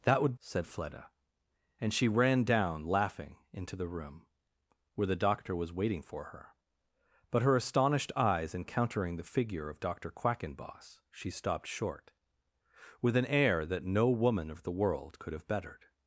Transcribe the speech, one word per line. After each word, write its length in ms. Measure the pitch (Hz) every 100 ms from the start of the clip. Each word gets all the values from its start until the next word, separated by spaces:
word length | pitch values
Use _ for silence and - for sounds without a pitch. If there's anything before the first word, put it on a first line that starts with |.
"That 180 | - 131
would!" 120 | 143 123
said 260 | - 95 85
Fleda, 440 | - 76 - - _ _ _ _ _ _ _
and 140 | 110
she 160 | - 120
ran 360 | 110 127 131
down 420 | 117 113 92 80 80
laughing 580 | 98 101 - 71 71 _
into 240 | - 90 92
the 120 | 87
room 400 | 87 76 78 _ _ _ _ _ _ _ -
where 120 | 98
the 80 | 90
doctor 380 | 101 104 -
was 180 | 87 85
waiting 300 | 87 110 87
for 280 | - 73 71
her; 260 | 73 - _ _ _ _ _ _ _ _
but 120 | 120
her 160 | 131 127
astonished 560 | - 139 135 147 - -
eyes 380 | 113 85 80
encountering 640 | 92 87 - 117 107 90 85
the 120 | 85
figure 380 | - 113 87 76
of 140 | 76
Doctor 280 | 90 87 80
Quackenboss 920 | - 117 123 80 69 - - - - _
she 200 | - 95
stopped 380 | - 98 82 -
short, 460 | - 104 71 - _ _ _ _ _ _ - - -
with 160 | 120 120
an 80 | 127
air 400 | 143 135 85 78
that 180 | 90
no 260 | 92 101 120
woman 400 | 117 120 104 78
of 140 | 76
the 80 | -
world 480 | 90 101 73 71 -
could 140 | -
have 120 | 78 -
bettered. 420 | 107 82 - - _